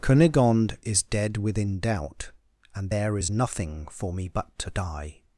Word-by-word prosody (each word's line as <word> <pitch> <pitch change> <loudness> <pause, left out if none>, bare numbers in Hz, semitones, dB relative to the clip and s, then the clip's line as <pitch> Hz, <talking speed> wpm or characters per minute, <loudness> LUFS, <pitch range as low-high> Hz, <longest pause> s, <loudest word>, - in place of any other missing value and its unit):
Cunegonde 130 -7 +6
is 105 -5 +3
dead 105 +2 -2
within 105 -2 -1
doubt, 100 -9 -4 0.4
and 100 -2 -6
there 105 0 -1
is 100 0 -1
nothing 100 -9 -2
for 95 +2 -7
me 90 0 -6
but 85 - -7
to - - -6
die. 75 -5 -7
105 Hz, 155 wpm, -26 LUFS, 90-110 Hz, 0.4 s, Cunegonde